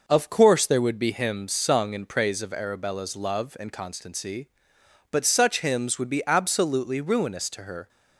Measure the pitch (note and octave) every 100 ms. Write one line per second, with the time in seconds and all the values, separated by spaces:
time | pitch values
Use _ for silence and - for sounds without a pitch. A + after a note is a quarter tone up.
0 | _ D3+ - - A3 E3+ - C3 A#2+ A2+
1 | A#2 G#2+ A#2+ G#2 G2 - - B2+ G#2 G#2
2 | G2 - G#2+ G2 G#2 F#2+ G2+ G2 G2 G2
3 | F#2+ G2+ G2 G2+ B2+ - G#2 - F2+ -
4 | F#2 F2 G2 G#2+ D3 _ _ _ _ _
5 | _ D3+ - - A#3+ - D#3 B2 B2 -
6 | B2 C#3 C#3+ E3+ F#3 - E3+ C3 A#2+ C3
7 | D3 A#3 C#3+ F2+ - - G2 F2 F2 _
8 | _